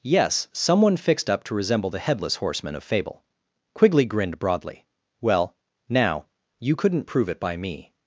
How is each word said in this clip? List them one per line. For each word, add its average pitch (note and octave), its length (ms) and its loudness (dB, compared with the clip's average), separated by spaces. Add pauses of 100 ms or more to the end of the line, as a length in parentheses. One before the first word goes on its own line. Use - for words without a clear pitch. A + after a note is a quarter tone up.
"Yes, C3+ 480 0
someone G3 460 2
fixed - 320 0
up G2+ 160 -2
to - 100 -6
resemble G2+ 360 0
the F#2+ 80 -6
Headless F#2 380 -4
Horseman D2+ 380 -6
of D2 100 -10
fable." - 380 -4 (520)
Quigley D#3+ 320 4
grinned G2 320 -2
broadly. F2+ 480 -4 (340)
"Well, F#2+ 340 2 (340)
now, G#2+ 380 0 (320)
you C#3 180 -2
couldn't F3 300 0
prove A#2 240 -2
it E2+ 120 -6
by F2+ 160 -4
me. F2+ 360 -10 (140)